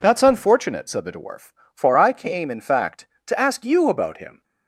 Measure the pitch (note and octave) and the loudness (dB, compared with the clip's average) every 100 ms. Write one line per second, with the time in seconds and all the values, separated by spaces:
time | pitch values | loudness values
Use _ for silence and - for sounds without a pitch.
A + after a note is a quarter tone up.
0 | G3 A#3+ C4+ A#3 G3+ B3 - F#2+ - A2 | 2 4 4 4 2 2 0 -8 -8 -8
1 | F2 E2+ - - _ _ _ _ C3+ B2+ | -8 -14 -16 -18 _ _ _ _ 2 4
2 | G#3+ C4 - F3+ D3+ A2+ - C3 F#2 - | 4 0 -8 -8 -8 -10 -2 -2 -2 -8
3 | - _ - - C4+ - A#3 E4+ D4+ C3+ | -20 _ -8 -2 -2 -4 -2 0 2 0
4 | E2 - C#2+ _ _ _ | -4 -8 -18 _ _ _